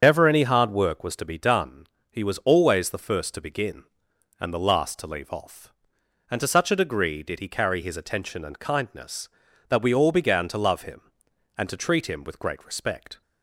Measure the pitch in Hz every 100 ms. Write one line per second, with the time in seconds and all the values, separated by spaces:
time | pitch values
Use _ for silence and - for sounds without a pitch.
0 | 135 156 160 151 127 123 117 101 92 78
1 | 87 - - 82 120 113 69 69 - _
2 | _ - 101 95 - 165 160 95 90 -
3 | - 98 - - 80 - 104 73 _ _
4 | _ _ _ _ 87 85 95 90 73 -
5 | 78 76 67 85 - - - _ _ _
6 | _ _ _ 120 139 170 - 190 170 110
7 | 85 76 78 85 98 - 101 92 85 80
8 | - 104 95 90 76 71 - 143 123 -
9 | 123 - - _ _ _ _ 123 123 123
10 | 156 170 135 92 87 107 101 87 - 60
11 | _ _ _ _ _ - 101 - - 170
12 | - 78 71 - 92 71 - - 113 95
13 | - - _ _